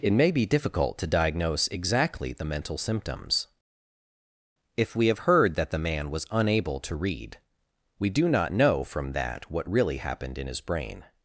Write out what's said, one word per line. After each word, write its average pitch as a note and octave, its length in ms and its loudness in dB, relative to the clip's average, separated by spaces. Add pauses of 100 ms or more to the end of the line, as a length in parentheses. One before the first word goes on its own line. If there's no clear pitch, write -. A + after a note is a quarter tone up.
It G2+ 120 4
may D3 180 6
be B2+ 160 2
difficult - 500 0
to - 80 -4
diagnose D#2+ 600 2
exactly F#2 680 -2
the - 100 -8
mental D2+ 360 -4
symptoms. - 720 -2 (1300)
If A2+ 200 -2
we A#2 120 4
have A2 220 2
heard C#3 240 6
that D#2 160 0
the E2 80 -2
man D#2 320 -2
was D#2 220 -4
unable G#2+ 480 2
to - 160 -6
read, D2+ 420 -4 (640)
we G2+ 100 2
do C#3+ 180 2
not G2+ 240 2
know F#2+ 320 4
from C#2 300 -4
that B1 400 -6
what D#2+ 180 -4
really F2+ 300 0
happened C2 400 -6
in C2+ 120 -6
his B1+ 120 -6
brain. D#2 460 -6 (180)